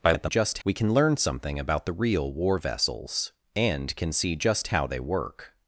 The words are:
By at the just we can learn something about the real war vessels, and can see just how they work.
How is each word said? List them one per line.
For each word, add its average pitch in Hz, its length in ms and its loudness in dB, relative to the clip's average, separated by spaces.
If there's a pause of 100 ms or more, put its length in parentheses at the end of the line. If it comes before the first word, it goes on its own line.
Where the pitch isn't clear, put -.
By 82 120 6
at 76 120 2
the 82 60 -2
just - 400 0
we 98 100 2
can 110 180 0
learn 147 240 4
something 71 440 -2
about 76 260 -2
the 90 60 -2
real 85 400 0
war 90 260 0
vessels, - 720 -4 (220)
and 82 400 0
can 82 180 -2
see 87 220 -2
just 107 340 0
how 73 200 0
they 64 100 -4
work. 73 560 -6 (140)